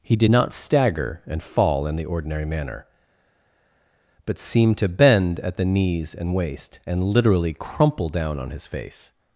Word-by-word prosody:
He 115 - +1
did 110 0 +4
not 120 +2 +4
stagger 115 - 0
and - - -6
fall 75 -1 +1
in 75 - -4
the 80 0 -5
ordinary 75 -2 -5
manner, 75 -2 -7 1.4
but - - -4
seemed 115 -2 +2
to 100 - +1
bend 95 -4 +5
at 90 - -6
the 95 - 0
knees 90 -4 -1
and 85 +1 -5
waist 85 -7 -5
and 90 +1 -2
literally 100 -6 +3
crumple 150 - 0
down 75 -3 -4
on 65 - -9
his - - -10
face. - - -10
90 Hz, 165 wpm, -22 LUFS, 80-110 Hz, 1.4 s, bend